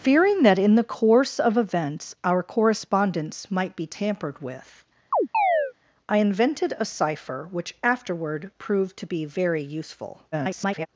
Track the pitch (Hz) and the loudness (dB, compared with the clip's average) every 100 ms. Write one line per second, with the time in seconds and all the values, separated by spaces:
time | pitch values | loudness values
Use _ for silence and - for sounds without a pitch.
0 | - 285 381 403 233 190 208 220 233 - | 4 4 4 6 6 6 6 4 2 0
1 | 220 233 269 - 240 226 214 175 147 151 | 6 6 4 0 2 2 0 -2 -2 -6
2 | - - 180 180 175 - 220 214 - 196 | -12 -6 0 0 0 0 2 0 -2 0
3 | 202 170 151 - - 185 185 - 160 - | 0 -2 -6 -10 -6 -4 -4 -6 -10 -6
4 | 208 202 151 - 123 127 - - _ _ | -6 -4 -8 -8 -12 -12 -18 -20 _ _
5 | _ - 330 880 762 659 554 - _ _ | _ -2 0 0 2 2 -2 -8 _ _
6 | - 208 208 190 254 294 339 - 214 - | -2 2 2 2 0 0 -4 -4 -6 -2
7 | 156 156 - 131 160 180 170 - 247 247 | -4 -4 -8 -10 -8 -8 -8 -4 -2 -2
8 | - 170 156 151 190 _ - 202 190 - | -4 -6 -4 -6 -10 _ -2 -2 -2 -6
9 | 175 170 151 180 180 160 143 156 151 - | -8 -6 -4 -2 0 -2 -4 -8 -10 -12
10 | 98 - _ 156 135 - 196 202 165 | -14 -14 _ -4 -4 -2 -2 -2 -6